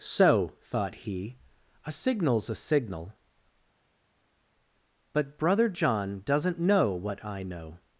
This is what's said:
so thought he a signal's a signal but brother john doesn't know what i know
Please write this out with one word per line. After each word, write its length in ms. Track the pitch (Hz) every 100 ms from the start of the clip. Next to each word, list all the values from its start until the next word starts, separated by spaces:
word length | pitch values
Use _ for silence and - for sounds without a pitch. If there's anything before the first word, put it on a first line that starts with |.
so 500 | - - 180 113 90 -
thought 340 | _ 117 98
he 440 | - - 92 104 127 - _ _ _
a 60 | -
signal's 580 | - 254 226 156 117 -
a 60 |
signal 600 | 107 - 151 117 85 85 - _ _ _ _ _ _ _ _ _ _ _ _ _ _ _ _ _ _ _
but 240 | 147 139 -
brother 320 | 160 196 233
john 540 | 175 147 107 98 98
doesn't 360 | - 147 170 165
know 340 | 175 202 117
what 300 | 90 101 101
i 180 | 104 98
know 380 | 92 87 80 85 _